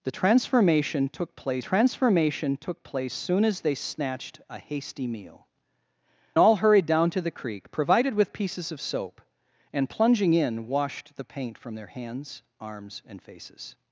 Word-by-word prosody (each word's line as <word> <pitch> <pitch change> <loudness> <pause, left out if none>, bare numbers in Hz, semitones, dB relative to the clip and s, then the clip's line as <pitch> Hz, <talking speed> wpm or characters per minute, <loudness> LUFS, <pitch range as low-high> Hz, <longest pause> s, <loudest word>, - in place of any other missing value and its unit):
The 130 - -4
transformation 175 - +3
took 175 +4 -8
place 130 -2 -4
transformation 175 - +2
took 175 +3 -9
place 130 -2 -5
soon 185 +4 0
as 215 -4 0
they 150 -3 +1
snatched 135 -1 -6
a - - -10
hasty 140 -3 -7
meal. 110 -4 -11 0.9
All 220 0 +8
hurried 210 -2 +5
down 160 +1 +3
to 185 - -2
the 170 -1 -3
creek, 110 - -9
provided 185 - +2
with 210 -2 +2
pieces 180 -4 -5
of 150 - -9
soap; - - -5 0.5
and 135 -2 -1
plunging 220 -6 +3
in, 115 -9 0
washed 140 +2 -4
the 135 - -9
paint 125 -3 -9
from 120 -3 -11
their 110 -1 -11
hands, 130 +2 -10 0.2
arms, 105 -2 -11
and - - -16
faces. - - -15
150 Hz, 160 wpm, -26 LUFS, 130-185 Hz, 0.9 s, All